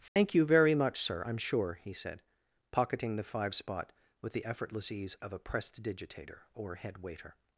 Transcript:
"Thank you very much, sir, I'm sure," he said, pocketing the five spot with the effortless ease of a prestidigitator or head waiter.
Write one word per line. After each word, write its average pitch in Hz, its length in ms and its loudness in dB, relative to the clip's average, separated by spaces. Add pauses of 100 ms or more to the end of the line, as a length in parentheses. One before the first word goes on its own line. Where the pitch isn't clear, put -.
"Thank 202 320 2
you 160 120 8
very 156 300 8
much, 139 240 2
sir, 87 260 -2
I'm 113 140 -2
sure," 95 440 0
he 98 100 -10
said, 87 300 -10 (480)
pocketing 117 460 0
the 107 80 -2
five 101 300 -2
spot - 380 -6 (300)
with 110 100 -6
the 107 120 -4
effortless 110 480 -6
ease 98 240 -8
of 98 160 -10
a 92 80 -8
prestidigitator - 1000 -6 (120)
or 98 220 -8
head 95 260 -10
waiter. 80 320 -10 (220)